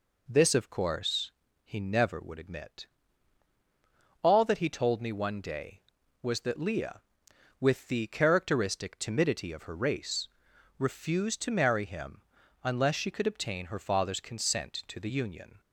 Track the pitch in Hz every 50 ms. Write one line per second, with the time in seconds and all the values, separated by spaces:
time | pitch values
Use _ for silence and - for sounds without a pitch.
0 | _ _ _ _ _ - 120 143 165 160 - 127 - _ - - 95 85 78 85
1 | 92 - - - - - _ _ _ _ _ _ _ _ - 107 98 95 101 117
2 | 120 104 87 80 87 87 82 82 82 92 87 78 - - _ - - _ _ _
3 | _ _ _ _ _ _ _ _ _ _ _ _ _ _ _ _ _ _ _ _
4 | _ _ _ _ - 165 196 220 226 226 208 - 175 156 - - 127 120 120 107
5 | 120 117 107 101 101 101 104 101 98 - 78 73 71 - 101 - _ _ _ _
6 | _ _ _ _ - 123 117 - _ 123 120 - 156 202 226 175 76 - - -
7 | _ _ _ _ _ - _ _ - _ _ _ 127 131 127 - - - 135 117
8 | 113 - - - 151 156 170 185 - - 156 127 101 98 - _ 101 - - _
9 | - - 110 135 170 160 120 - - 87 80 78 - - 85 82 113 147 113 -
10 | - - - - - - _ _ _ _ _ - - _ _ _ 135 131 - -
11 | - 156 165 180 196 226 - - - 254 226 190 143 123 117 107 104 90 98 80
12 | 69 69 78 - _ _ _ _ _ _ _ _ - 127 127 123 131 143 160 -
13 | - 196 - - 202 214 208 - - 113 98 90 90 - 110 98 - - 101 95
14 | 92 95 92 - - - 117 113 - - - 107 69 58 - - - - - -
15 | 95 110 123 139 127 104 85 82 82 55 - - _ _